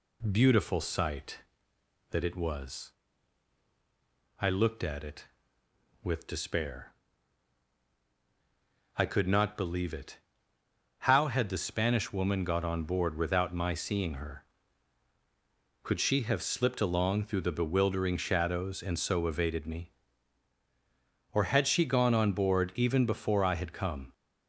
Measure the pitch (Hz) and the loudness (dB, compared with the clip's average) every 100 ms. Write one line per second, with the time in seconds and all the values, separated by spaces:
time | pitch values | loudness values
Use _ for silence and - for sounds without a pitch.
0 | _ _ 110 98 131 113 - 90 - - | _ _ 0 6 6 6 4 -2 -2 -2
1 | 80 71 - - _ _ _ _ _ _ | -2 -2 -10 -18 _ _ _ _ _ _
2 | _ 85 85 90 82 71 67 - - _ | _ -2 -2 -2 -4 -4 -8 -12 -16 _
3 | _ _ _ _ _ _ _ _ _ _ | _ _ _ _ _ _ _ _ _ _
4 | _ _ _ _ 98 92 110 - 80 73 | _ _ _ _ -2 2 0 0 -6 -6
5 | 73 - - _ _ _ _ _ _ _ | -10 -12 -20 _ _ _ _ _ _ _
6 | 95 82 - 82 - 85 73 65 - _ | -4 -4 -4 -10 -4 -4 -4 -8 -16 _
7 | _ _ _ _ _ _ _ _ _ _ | _ _ _ _ _ _ _ _ _ _
8 | _ _ _ _ _ _ _ _ _ - | _ _ _ _ _ _ _ _ _ -2
9 | 95 101 92 101 104 - 87 90 87 78 | 0 0 2 2 2 -2 -4 -2 -4 -6
10 | 71 - _ _ _ _ _ _ _ _ | -10 -20 _ _ _ _ _ _ _ _
11 | - 135 151 117 107 92 - - 113 120 | 4 4 4 0 0 -2 -4 0 2 2
12 | - 95 95 98 87 85 82 82 80 92 | 0 -2 0 0 0 0 0 -2 -2 0
13 | 85 78 80 92 90 87 87 90 - 101 | 0 0 0 2 0 -2 -2 -2 -2 -2
14 | 90 69 73 71 _ _ _ _ _ _ | -2 -4 -8 -12 _ _ _ _ _ _
15 | _ _ _ _ _ _ _ _ - 92 | _ _ _ _ _ _ _ _ -4 -2
16 | - 135 113 95 - - 123 - 95 87 | 0 0 0 -2 -2 0 0 2 0 2
17 | 92 104 101 98 87 80 80 95 98 95 | 2 2 0 -2 -2 -2 0 2 2 2
18 | 92 90 - 90 85 87 95 95 95 87 | 0 -2 0 0 2 -2 -4 -6 -4 -4
19 | - 90 85 78 85 80 76 80 85 _ | 0 0 0 0 -2 -2 -6 -8 -10 _
20 | _ _ _ _ _ _ _ _ _ _ | _ _ _ _ _ _ _ _ _ _
21 | _ _ _ 107 95 139 139 - 143 127 | _ _ _ 0 2 2 2 0 2 2
22 | 123 117 107 92 95 92 90 - 120 131 | 4 4 2 2 2 2 2 0 0 2
23 | 117 101 - 101 95 85 87 - 92 71 | 2 0 0 2 2 0 -4 -4 -4 -4
24 | 67 _ _ _ | -10 _ _ _